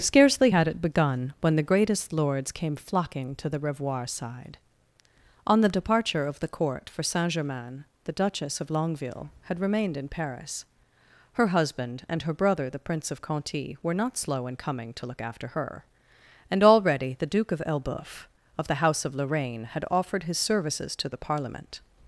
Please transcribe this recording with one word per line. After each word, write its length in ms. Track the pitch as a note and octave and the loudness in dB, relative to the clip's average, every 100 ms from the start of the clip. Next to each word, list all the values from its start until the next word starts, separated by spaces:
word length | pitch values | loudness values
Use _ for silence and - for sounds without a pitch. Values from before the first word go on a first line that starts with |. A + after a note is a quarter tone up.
Scarcely 480 | - C#4 C#4 - B3+ | 6 8 8 8 6
had 220 | F#3 D#3+ | 6 4
it 120 | E3+ | 0
begun, 520 | E3 E3+ D3 B2+ B2+ - | 0 2 2 0 -4 0
when 160 | E3 D#3 | 2 2
the 140 | D3 | 4
greatest 420 | F#3+ G#3+ G3+ - | 4 4 0 -2
lords 400 | D#3+ C#3+ C3+ C3+ | 0 0 0 -4
came 240 | - D#3+ C#3+ | -6 -4 -4
flocking 580 | - F#3 D#3+ C#3 C3 | -2 -2 -2 -6 -8
to 140 | C3+ D3+ | -6 -6
the 100 | D3 | -4
revoir 480 | D3 C#3 C#3 C3 A#2+ | -4 -4 -4 -4 -6
side. 500 | - A#2 B2 - - _ _ _ _ _ _ _ _ | -8 -8 -10 -16 -20 _ _ _ _ _ _ _ _
On 140 | - A3 | 4 6
the 80 | G#3+ | 6
departure 580 | F3+ - A3+ A3 E3 | 2 2 0 2 -2
of 140 | C#3+ C#3 | -2 -4
the 80 | D#3 | -8
court 420 | - D#3 B2+ - | -2 -2 -2 -10
for 140 | - | -6
Saint 300 | D#3 F3+ E3+ | -2 0 0
Germain, 500 | D#3+ C#3+ C3 A#2+ C3+ - _ | -2 -4 -6 -10 -14 -16 _
the 80 | - | -10
Duchess 480 | D#3 G3 - C#3+ - | 0 0 0 -6 -6
of 100 | D3 | -2
Longueville 600 | D#3 E3 D#3 B2+ - D3 - - | 0 0 -2 -6 -8 -14 -16 -8
had 120 | F3 | -4
remained 380 | G3 G#3+ G3+ C#3+ | 0 0 0 -4
in 100 | C#3+ | -8
Paris; 580 | - D3+ B2 D3 - - _ _ _ _ _ _ | -6 -6 -6 -10 -12 -14 _ _ _ _ _ _
her 160 | - A3+ | 2 4
husband 560 | F3+ D3+ - B2 B2 - | 4 2 -2 -8 -8 -6
and 140 | E3 | -4
her 100 | E3 | -2
brother 380 | D#3 G3 F#3+ C3 | 2 2 2 -4
the 80 | C3+ | -6
Prince 320 | - E3 - | -4 -4 -4
of 100 | C#3 | -10
Conti 560 | - D3+ - D3+ C3 C#3 | -4 -4 -4 -6 -6 -6
were 120 | E3+ | -4
not 220 | F3 A#3+ - | -2 -2 -4
slow 300 | - C3+ B2 | -4 -4 -4
in 80 | |
coming 380 | B2+ - B2+ A2+ | -6 -6 -6 -8
to 140 | - B2 | -10 -10
look 140 | A#2+ | -8
after 280 | A2+ - B2 | -8 -8 -6
her; 340 | D#3 C#3 - _ _ _ _ _ - _ | -6 -6 -8 _ _ _ _ _ -20 _
and 140 | F#3+ | 8
already 540 | G#3 A3 F#3+ C3+ C3 C3 | 10 10 6 2 -2 -4
the 80 | D3+ | 0
Duke 240 | G#3 A3 | 0 0
of 100 | D#3 D#3+ | -2 0
Elbeuf, 600 | D3+ C3 - - - - _ _ - | -2 -4 -8 -10 -18 -20 _ _ -6
of 120 | D#3 | -2
the 100 | C#3+ | 2
house 260 | E3 D3+ | 4 2
of 120 | D3 C3+ | -4 -4
Lorraine, 480 | C#3 D#3 C3 A2+ A2+ | -2 0 -2 -6 -8
had 120 | G3+ - | -6 0
offered 320 | F3+ F#3 G3 | 0 0 -4
his 160 | D#3+ E3+ | -2 -4
services 560 | - G#3+ D3+ - D3 | 0 0 0 -4 -6
to 140 | - C#3+ | -6 -8
the 100 | B2+ | -8
Parliament. 600 | - D3+ B2 - - - _ _ | -4 -2 -2 -8 -14 -18 _ _